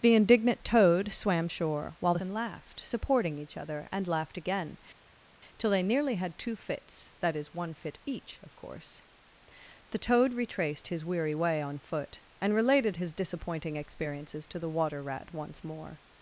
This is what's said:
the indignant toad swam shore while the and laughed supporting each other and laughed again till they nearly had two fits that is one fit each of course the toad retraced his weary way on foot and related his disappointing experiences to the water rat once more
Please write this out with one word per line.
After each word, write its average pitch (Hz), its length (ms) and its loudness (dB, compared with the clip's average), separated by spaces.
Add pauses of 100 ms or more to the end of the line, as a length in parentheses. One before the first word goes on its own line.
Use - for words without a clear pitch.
the 233 140 8
indignant 220 480 6
toad 196 500 6
swam 170 340 0
shore 156 520 -4
while 175 160 2
the 175 80 2
and 190 120 -6
laughed 214 520 -8
supporting 214 520 0
each 147 200 -10
other 156 340 -6
and 190 160 -2
laughed 160 300 -2
again 175 400 -4 (800)
till 220 120 0
they 190 120 4
nearly 254 320 2
had 175 240 -4
two 226 180 -6
fits - 540 -8 (100)
that 165 160 0
is 151 160 -6
one 170 220 -6
fit - 320 -10
each - 360 -8
of - 140 -20
course - 460 -12 (880)
the 214 80 -4
toad 247 340 4
retraced 196 560 -2
his 160 160 -4
weary 165 300 0
way 160 260 2
on 143 180 -6
foot - 420 -6 (200)
and 202 140 2
related 226 420 4
his 170 160 -4
disappointing 165 640 -4
experiences 147 720 -8
to - 120 -10
the 165 120 -4
water 156 320 -2
rat 139 320 -8
once 151 280 -10
more 156 380 -10 (220)